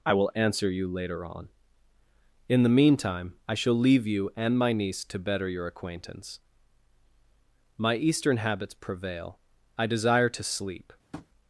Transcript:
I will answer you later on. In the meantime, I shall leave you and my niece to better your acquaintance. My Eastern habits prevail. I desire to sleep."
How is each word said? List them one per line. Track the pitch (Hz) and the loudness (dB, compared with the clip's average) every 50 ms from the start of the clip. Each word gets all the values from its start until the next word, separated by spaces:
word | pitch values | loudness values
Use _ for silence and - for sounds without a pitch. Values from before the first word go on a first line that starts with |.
| _ | _
I | 107 101 | 2 2
will | 98 98 98 _ | 2 2 0 _
answer | 110 110 107 101 - 104 98 | 0 0 0 0 0 -2 -2
you | 92 92 95 | -2 -2 -4
later | 90 90 90 90 87 87 85 87 | -4 -4 -6 -6 -6 -8 -10 -10
on. | 85 82 87 90 92 _ _ _ _ _ _ _ _ _ _ _ _ _ _ _ _ _ _ _ - | -12 -12 -14 -16 -18 _ _ _ _ _ _ _ _ _ _ _ _ _ _ _ _ _ _ _ 2
In | 127 127 120 | 4 4 6
the | 117 | 6
meantime, | 120 131 143 151 143 139 - 101 90 87 90 90 - _ _ | 6 8 8 8 6 4 2 -4 -4 -6 -8 -12 -14 _ _
I | - 113 | -6 -6
shall | - - 123 120 | -2 0 0 2
leave | 117 123 131 135 127 110 | 4 6 6 6 6 4
you | 107 104 98 98 98 _ | 0 -2 -2 -2 -4 _
and | 113 113 117 123 | -4 -2 0 2
my | 123 123 120 113 | 2 2 2 2
niece | 107 101 95 92 - - | 0 0 -2 -4 -8 -12
to | _ - 98 | _ -10 -8
better | 87 101 101 95 95 | -4 -4 -4 -2 -2
your | 92 92 90 87 | -4 -6 -6 -8
acquaintance. | 87 - - - 90 85 85 - - - - 95 - - - _ _ _ _ _ _ _ _ _ _ _ _ _ _ _ _ _ _ _ _ _ _ _ _ _ _ _ | -10 -10 -10 -12 -10 -10 -12 -14 -14 -16 -16 -16 -18 -20 -20 _ _ _ _ _ _ _ _ _ _ _ _ _ _ _ _ _ _ _ _ _ _ _ _ _ _ _
My | - 110 113 117 | -4 -2 -2 0
Eastern | 113 151 160 160 - - 151 131 | 0 0 -2 -2 0 0 0 0
habits | 110 107 110 107 95 104 - - | 0 0 -2 -2 -4 -6 -12 -14
prevail. | _ - - 95 90 95 92 87 85 87 92 - _ _ _ _ _ _ _ _ | _ -10 -10 -10 -8 -8 -10 -8 -8 -12 -12 -16 _ _ _ _ _ _ _ _
I | - 113 | -4 -2
desire | 107 117 110 107 120 120 123 123 120 | 0 0 0 2 4 4 4 4 2
to | - - 104 | 0 -4 -8
sleep." | - - - 101 98 87 - - - - _ _ _ - - - _ _ _ _ | -8 -6 -6 -6 -8 -8 -10 -16 -20 -20 _ _ _ -18 -18 -18 _ _ _ _